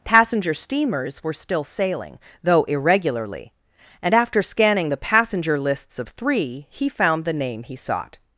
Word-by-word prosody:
Passenger 225 -6 +5
steamers 215 - -2
were 160 0 -4
still 160 +1 -3
sailing, 185 +5 -3 0.2
though 170 -2 +5
irregularly, 145 - -1 0.5
and 175 - 0
after 235 -2 +4
scanning 205 -5 +3
the 140 - -2
passenger 200 -9 +2
lists 140 -2 -3
of 125 - -7
three 145 - -3
he 280 0 -3
found 165 - +1
the 165 - -1
name 125 -6 -5
he 130 - -13
sought. - - -3
170 Hz, 150 wpm, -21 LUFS, 140-220 Hz, 0.5 s, Passenger